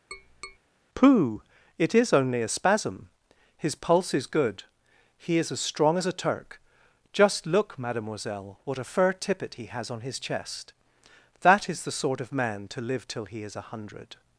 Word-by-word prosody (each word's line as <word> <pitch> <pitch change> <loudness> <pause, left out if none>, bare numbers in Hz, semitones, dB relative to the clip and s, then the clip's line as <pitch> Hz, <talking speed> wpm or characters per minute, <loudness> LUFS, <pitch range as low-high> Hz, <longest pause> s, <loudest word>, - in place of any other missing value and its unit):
Pooh! 195 - +6 0.4
it 165 +2 +1
is 230 0 +5
only 125 -3 +3
a 110 - -3
spasm. 180 - +1 0.5
His - - -3
pulse 175 +1 +2
is - - 0
good. - - -1 0.5
He 170 -2 0
is 160 -3 -1
as 130 - -4
strong 155 +3 +2
as 185 - -2
a 180 - 0
Turk. - - -5 0.5
Just 205 -1 +4
look, 200 +1 0
mademoiselle, 105 -5 -7
what 135 -1 -6
a 130 - -6
fur 185 +9 +2
tippet 190 0 -5
he 120 - -12
has 120 0 -8
on 120 -3 -9
his 130 -2 -7
chest; - - -7 0.7
that 185 +2 +7
is 170 - -5
the 145 - -6
sort 130 -1 -2
of - - -9
man 115 -7 -3
to 130 - -9
live 120 -2 -5
till 115 -4 -7
he 105 +2 -11
is 105 -1 -12
a 100 - -11
hundred. 110 -4 -14
130 Hz, 175 wpm, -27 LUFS, 110-185 Hz, 0.7 s, that